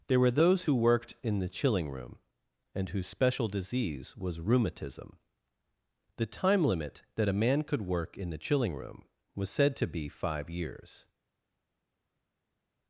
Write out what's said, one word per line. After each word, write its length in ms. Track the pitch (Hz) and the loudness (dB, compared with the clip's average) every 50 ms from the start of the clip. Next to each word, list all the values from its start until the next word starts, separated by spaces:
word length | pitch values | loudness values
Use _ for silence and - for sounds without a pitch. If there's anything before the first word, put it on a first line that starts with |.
| _ | _
There 120 | - 131 127 | 2 4 6
were 120 | 127 123 | 6 4
those 340 | 120 139 165 175 190 180 | 6 6 6 6 4 4
who 120 | - - 139 | 2 2 2
worked 420 | 123 113 117 120 117 - - - _ | 4 6 4 4 4 2 -8 -18 _
in 180 | - 117 104 98 | -2 0 0 0
the 80 | 92 90 | 0 -2
chilling 420 | - - - 135 110 92 80 73 | -2 0 0 2 2 2 0 -2
room, 280 | 67 65 62 60 - - _ _ _ _ _ _ _ _ _ _ _ | -4 -8 -8 -10 -14 -18 _ _ _ _ _ _ _ _ _ _ _
and 140 | 95 95 85 | -4 -4 -2
whose 180 | 85 98 90 | -2 -4 -4
special 420 | - - _ 131 127 - - 120 104 | -4 -2 _ 2 2 2 0 -4 -2
disease 680 | 98 101 90 - 123 127 120 85 73 67 65 - - | -2 -4 -4 -2 -2 -2 -2 -2 -4 -6 -8 -12 -10
was 240 | - 92 92 82 82 | -6 -6 -6 -4 -4
rheumatism; 800 | 82 95 120 127 113 87 - - - 69 67 - 71 - - _ _ _ _ _ _ _ _ _ _ _ _ _ _ _ _ _ _ _ _ | 0 2 2 4 2 0 -2 -6 -10 -10 -10 -12 -14 -16 -18 _ _ _ _ _ _ _ _ _ _ _ _ _ _ _ _ _ _ _ _
the 100 | - 117 | -6 -6
time 380 | - - - - 185 202 196 165 | -6 -4 -2 2 2 4 4 4
limit 380 | 123 95 82 78 71 - - _ _ _ | 2 2 0 -2 -6 -10 -16 _ _ _
that 120 | - 107 101 | 0 0 2
a 40 | |
man 300 | 95 101 110 120 135 151 | 2 2 2 2 2 0
could 200 | 147 - 151 120 | 0 -2 -4 -4
work 340 | 101 90 90 85 82 - - | -2 -2 0 -2 -2 -4 -6
in 140 | - 95 87 | -8 -6 -6
the 80 | 82 73 | -6 -6
chilling 360 | - - 143 139 127 92 76 | -2 0 0 0 0 -2 -2
room 320 | 67 60 55 50 50 - _ _ _ _ _ _ | -4 -8 -10 -12 -16 -20 _ _ _ _ _ _
was 160 | 98 98 - | -6 -6 -4
said 260 | - - 143 143 135 | 2 2 2 2 2
to 100 | - 120 | 0 -4
be 220 | 87 76 82 76 71 | -2 -2 -6 -6 -6
five 400 | - - - 85 78 76 71 82 | -6 -4 -4 -2 -2 -4 -6 -6
years. 600 | 85 87 85 69 - - - - - - - _ _ _ _ _ _ _ _ _ _ _ _ _ _ _ _ _ _ _ _ _ _ _ _ _ _ _ _ _ _ _ _ _ _ _ _ | -4 -4 -4 -4 -6 -12 -16 -16 -18 -18 -20 _ _ _ _ _ _ _ _ _ _ _ _ _ _ _ _ _ _ _ _ _ _ _ _ _ _ _ _ _ _ _ _ _ _ _ _